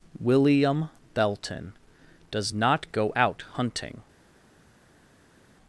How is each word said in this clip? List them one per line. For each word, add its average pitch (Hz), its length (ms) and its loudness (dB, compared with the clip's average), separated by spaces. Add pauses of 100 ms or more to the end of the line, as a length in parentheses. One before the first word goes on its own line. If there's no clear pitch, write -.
(180)
WILLIAM 139 680 2 (240)
BELTON 101 600 -4 (580)
DOES 104 240 -4
NOT 120 400 0
GO 107 220 0
OUT 117 260 2 (100)
HUNTING. - 500 -6 (1700)